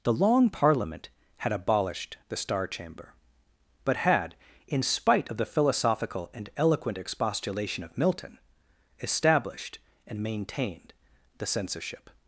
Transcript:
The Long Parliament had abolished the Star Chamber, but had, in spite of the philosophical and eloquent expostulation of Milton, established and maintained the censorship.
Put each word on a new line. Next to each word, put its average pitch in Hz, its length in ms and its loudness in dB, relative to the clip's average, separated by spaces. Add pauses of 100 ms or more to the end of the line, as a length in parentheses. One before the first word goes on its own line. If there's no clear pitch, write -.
The 120 100 4
Long 220 360 6
Parliament 117 600 2 (280)
had 113 140 -2
abolished 98 640 0 (120)
the 107 80 -6
Star 95 300 -2
Chamber, - 460 -12 (720)
but 135 120 2
had, 104 380 2 (320)
in 135 140 0
spite - 500 2
of 110 80 -6
the 110 80 0
philosophical 117 880 0
and 107 240 -10
eloquent 143 400 0
expostulation 104 840 -4
of 80 140 -10
Milton, - 420 -2 (640)
established - 760 0 (280)
and 107 160 -6
maintained 107 720 -6 (460)
the 107 80 -4
censorship. - 640 -6 (160)